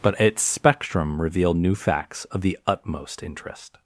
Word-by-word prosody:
But 105 -1 +1
its 110 0 +4
spectrum 95 - +2
revealed 85 +1 +1
new 90 +3 +2
facts 105 - -3
of 95 - -6
the 95 -2 -1
utmost - - -4
interest. - - -14
95 Hz, 155 wpm, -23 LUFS, 85-105 Hz, -, its